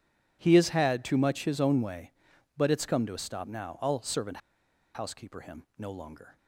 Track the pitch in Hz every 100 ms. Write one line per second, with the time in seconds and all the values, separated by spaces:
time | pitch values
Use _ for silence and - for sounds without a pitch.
0 | _ _ _ _ 170 175 170 160 143 127
1 | - 135 139 135 165 143 139 139 107 87
2 | 85 _ _ _ _ - 143 151 - 139
3 | 107 92 - 98 92 110 92 82 135 135
4 | - 143 104 90 _ _ _ _ _ -
5 | 107 - 101 95 - 80 - - 104 95
6 | 78 80 - _